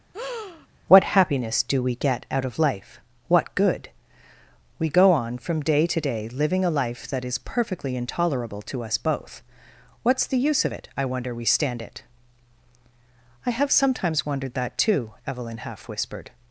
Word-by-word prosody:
"What 190 Hz, +1 st, +11 dB
happiness 135 Hz, -, +2 dB
do 125 Hz, +3 st, -1 dB
we 125 Hz, -1 st, -1 dB
get 130 Hz, -2 st, -1 dB
out 135 Hz, -1 st, 0 dB
of 125 Hz, -, -6 dB
life, 145 Hz, -11 st, -1 dB, 0.3 s
what -, -, +3 dB
good? -, -, +1 dB, 0.9 s
We 160 Hz, -, 0 dB
go 185 Hz, +5 st, +7 dB
on 120 Hz, -7 st, 0 dB
from 155 Hz, +6 st, -3 dB
day 150 Hz, +1 st, +3 dB
to 170 Hz, -1 st, -1 dB
day 115 Hz, -7 st, -3 dB
living 150 Hz, +9 st, 0 dB
a 175 Hz, -, +2 dB
life 120 Hz, -6 st, -2 dB
that 130 Hz, -3 st, -3 dB
is 125 Hz, 0 st, -2 dB
perfectly 185 Hz, -, -3 dB
intolerable 125 Hz, -5 st, -2 dB
to 120 Hz, +3 st, -6 dB
us 110 Hz, -1 st, 0 dB
both; -, -, -4 dB, 0.6 s
what's 255 Hz, +2 st, +3 dB
the 260 Hz, -, 0 dB
use 290 Hz, +2 st, +2 dB
of -, -, -1 dB
it -, -, -10 dB
I 135 Hz, -, -1 dB
wonder 125 Hz, -1 st, -4 dB
we 120 Hz, -, -7 dB
stand 125 Hz, -1 st, +2 dB
it!" 115 Hz, -, -12 dB, 1.4 s
"I 245 Hz, -, +1 dB
have 275 Hz, +4 st, +1 dB
sometimes 195 Hz, -, +2 dB
wondered 135 Hz, -3 st, -4 dB
that, 125 Hz, -2 st, -4 dB
too," 145 Hz, -, +2 dB, 0.2 s
Evelyn 125 Hz, -4 st, -6 dB
half 115 Hz, -, -10 dB
whispered. -, -, -6 dB
135 Hz, 165 wpm, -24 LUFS, 120-170 Hz, 1.4 s, What